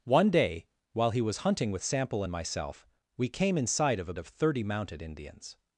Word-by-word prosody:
One 210 - +6
day 85 - +3 0.3
while 115 +1 +2
he 125 - +1
was 110 -3 -1
hunting 190 - +1
with 95 -2 -5
Sample 130 -7 -1
and 95 -2 -4
myself 85 -1 -6 0.3
we 125 +1 0
came 190 +4 +1
in 125 -6 0
sight - - +3
of - - -7
a - - -6
of - - -9
thirty 155 -7 0
mounted 105 -4 -5
Indians. 75 -2 -13
115 Hz, 210 wpm, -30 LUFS, 95-145 Hz, 0.3 s, One